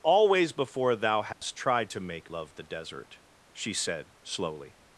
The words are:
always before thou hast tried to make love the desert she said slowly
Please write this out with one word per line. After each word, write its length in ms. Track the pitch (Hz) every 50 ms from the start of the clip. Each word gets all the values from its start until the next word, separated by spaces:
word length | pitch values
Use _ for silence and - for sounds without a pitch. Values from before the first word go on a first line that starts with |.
| -
always 480 | 156 180 208 220 202 190 185 175 156
before 440 | 127 - 135 - - 131 127 127 120
thou 260 | 104 110 110 107 107
hast 340 | 104 - - - - - -
tried 360 | - - 139 123 120 113 98
to 100 | - 113
make 320 | 92 90 85 82 -
love 260 | - 82 82 80 78 -
the 80 | - 80
desert 560 | 78 85 82 80 - - 65 - _ - - _ _ _ _ _ _
she 200 | _ - - 117
said 380 | 95 - - - 85 78 69 - _ _ _
slowly 500 | - - - 92 80 78 73 71 71 - _ _ _ _